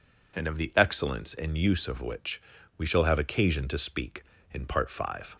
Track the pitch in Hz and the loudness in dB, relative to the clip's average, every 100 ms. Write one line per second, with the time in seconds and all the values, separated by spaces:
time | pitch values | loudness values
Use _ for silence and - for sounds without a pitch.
0 | _ _ _ 87 80 78 80 - 101 - | _ _ _ -6 -4 -2 0 4 4 4
1 | 73 60 - - 78 78 98 92 - 65 | 0 -2 -4 -4 -2 2 4 4 2 -2
2 | 60 57 - - - - - - 87 90 | -6 -6 -8 -10 -14 -20 -20 -6 2 4
3 | 82 76 73 - 98 76 67 - - - | 4 2 0 2 2 2 -2 0 0 -2
4 | 60 - - _ _ - 65 69 - - | -8 -12 -18 _ _ -10 -4 -2 -2 -4
5 | 50 50 - | -6 -6 -12